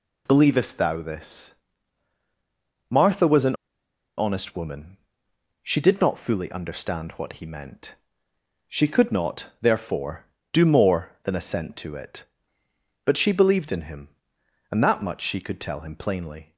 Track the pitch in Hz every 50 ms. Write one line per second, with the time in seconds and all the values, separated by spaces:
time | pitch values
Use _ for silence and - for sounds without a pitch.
0 | _ _ _ _ _ - 139 143 151 147 123 127 120 - - - 92 80 80 82
1 | 78 80 78 78 - - - - - - _ _ _ _ _ _ _ _ _ _
2 | _ _ _ _ _ _ _ _ _ _ _ _ _ _ _ _ _ _ 117 135
3 | 160 202 190 - 185 156 151 147 - 131 - - _ _ _ _ _ _ _ _
4 | _ _ _ - 104 104 98 92 - - _ 90 82 78 71 71 78 87 95 _
5 | _ _ _ _ _ _ _ _ _ _ _ _ _ - - 156 - 185 196 -
6 | 185 143 - - - - 113 92 90 - - 90 87 82 80 - - - 87 82
7 | 80 80 - - 78 - - - 87 80 78 78 71 65 58 _ - - - _
8 | _ _ _ _ _ _ _ _ _ _ _ _ _ _ - - 156 147 - -
9 | 240 - - 92 85 78 - - - - _ _ 113 117 113 110 - - 101 73
10 | 69 71 80 - _ _ _ _ _ _ - 170 170 165 151 131 107 92 87 82
11 | 85 - _ _ _ - 92 87 - - - 90 80 - - - - 80 73 69
12 | 64 - - - - _ _ _ _ _ _ _ _ _ _ _ _ _ _ _
13 | _ - 143 - - 214 190 180 190 190 196 190 147 - 98 85 78 80 78 71
14 | 71 _ _ _ _ _ _ _ _ _ _ _ _ _ - 107 131 190 214 -
15 | 101 90 - - - - - 95 - - 95 - - - 76 73 78 80 76 _
16 | - 104 95 92 87 78 76 80 78 _ _